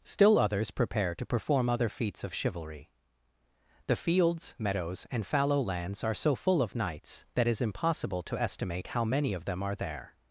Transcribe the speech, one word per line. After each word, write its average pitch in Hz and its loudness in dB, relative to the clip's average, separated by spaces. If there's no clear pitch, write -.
Still 202 6
others 104 2
prepare 104 0
to 117 -6
perform 123 2
other 120 2
feats - -4
of 92 -6
chivalry. 78 -4
The 123 4
fields, 170 2
meadows, 95 -2
and 113 -2
fallow 143 2
lands 92 -2
are 110 0
so 139 2
full 175 2
of 110 -2
knights 98 -4
that 120 2
is 113 0
impossible 107 0
to - -4
estimate 92 -2
how 120 -2
many 127 0
of 85 -6
them 95 -2
are 101 -2
there. 76 -8